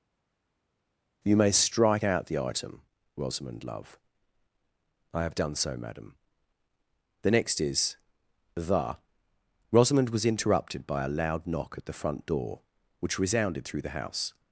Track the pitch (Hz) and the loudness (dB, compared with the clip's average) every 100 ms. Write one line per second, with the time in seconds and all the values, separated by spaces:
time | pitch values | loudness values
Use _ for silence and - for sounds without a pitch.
0 | _ _ _ _ _ _ _ _ _ _ | _ _ _ _ _ _ _ _ _ _
1 | _ _ 101 104 104 98 - - 113 107 | _ _ 4 6 6 4 2 4 4 4
2 | 104 90 - 76 64 - - - _ _ | 2 0 -2 -4 -4 -6 -10 -16 _ _
3 | _ - 67 - 67 57 58 53 - - | _ -8 -6 -6 -10 -10 -10 -12 -14 -20
4 | _ _ _ _ _ _ _ _ _ _ | _ _ _ _ _ _ _ _ _ _
5 | _ 85 82 78 78 73 76 62 57 55 | _ -4 -4 -2 -4 -2 -4 -6 -10 -12
6 | 53 _ _ _ _ _ _ _ _ _ | -18 _ _ _ _ _ _ _ _ _
7 | _ _ 98 113 - - 73 69 - - | _ _ 4 4 2 -2 -2 0 -4 -6
8 | _ _ _ _ _ - 85 92 60 - | _ _ _ _ _ -8 0 0 0 -8
9 | _ _ _ _ _ _ _ 113 127 139 | _ _ _ _ _ _ _ 6 6 4
10 | 123 113 113 110 107 92 - 71 62 71 | 2 0 0 0 2 2 0 -12 -4 -4
11 | 67 76 80 82 85 78 67 - - 73 | -2 -2 -2 -2 -2 -4 -4 -10 -12 -6
12 | 82 73 - 76 58 50 _ _ _ _ | -4 -4 -4 -2 -2 -10 _ _ _ _
13 | 87 - 95 113 104 71 65 76 71 78 | -6 -2 0 2 0 -4 -6 -8 -6 -8
14 | 50 - - _ _ | -8 -8 -8 _ _